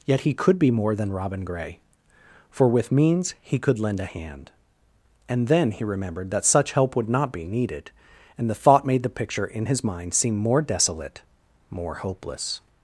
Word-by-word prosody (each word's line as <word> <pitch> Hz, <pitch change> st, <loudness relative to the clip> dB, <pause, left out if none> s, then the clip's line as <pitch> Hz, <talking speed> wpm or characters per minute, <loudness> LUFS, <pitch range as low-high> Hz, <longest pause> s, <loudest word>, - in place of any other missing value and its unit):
Yet 135 Hz, -1 st, +2 dB
he 150 Hz, -2 st, +1 dB
could 185 Hz, +8 st, +3 dB
be 145 Hz, -7 st, +4 dB
more 110 Hz, -2 st, 0 dB
than 105 Hz, -2 st, -4 dB
Robin 95 Hz, 0 st, -6 dB
Gray, 85 Hz, -4 st, -9 dB, 0.7 s
for 130 Hz, -, +4 dB
with 120 Hz, 0 st, +1 dB
means 165 Hz, +6 st, +3 dB
he 140 Hz, -5 st, -3 dB
could 130 Hz, -4 st, +1 dB
lend 105 Hz, -3 st, -2 dB
a 95 Hz, -, -5 dB
hand. 80 Hz, -7 st, -13 dB, 0.8 s
And 120 Hz, -1 st, -1 dB
then 160 Hz, -7 st, +4 dB
he 110 Hz, -, -8 dB
remembered 95 Hz, -2 st, -6 dB
that 100 Hz, -, -2 dB
such 145 Hz, -2 st, +6 dB
help 130 Hz, -2 st, +1 dB
would 115 Hz, -2 st, -1 dB
not 130 Hz, +2 st, 0 dB
be 85 Hz, -2 st, -10 dB
needed, 120 Hz, +6 st, -5 dB, 0.5 s
and 115 Hz, -1 st, -2 dB
the 105 Hz, -, -3 dB
thought 140 Hz, +2 st, +6 dB
made 130 Hz, -1 st, +1 dB
the 125 Hz, -, -1 dB
picture 105 Hz, -3 st, -5 dB
in 110 Hz, +2 st, -6 dB
his 130 Hz, -2 st, -1 dB
mind 90 Hz, -5 st, -6 dB
seem 115 Hz, -4 st, +3 dB
more 115 Hz, +8 st, +2 dB
desolate 155 Hz, -, 0 dB, 0.5 s
more 85 Hz, -3 st, -8 dB
hopeless. 95 Hz, -2 st, -7 dB
115 Hz, 190 wpm, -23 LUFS, 95-130 Hz, 0.8 s, such